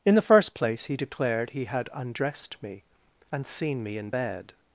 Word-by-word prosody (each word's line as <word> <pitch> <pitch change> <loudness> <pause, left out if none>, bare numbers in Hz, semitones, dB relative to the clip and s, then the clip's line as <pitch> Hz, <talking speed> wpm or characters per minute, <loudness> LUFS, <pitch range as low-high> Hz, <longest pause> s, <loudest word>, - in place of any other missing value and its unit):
In 200 -1 +7
the 220 - +7
first 215 -5 +7
place, 115 -1 -1
he 140 - -4
declared 120 -4 -2
he 135 -3 -5
had 125 -1 -4
undressed 135 +4 -5
me, 100 -2 -12 0.5
and 140 -2 -4
seen 140 -4 -1
me 105 0 -6
in 105 0 -9
bed. 115 -6 -5
125 Hz, 190 wpm, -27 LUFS, 115-145 Hz, 0.5 s, In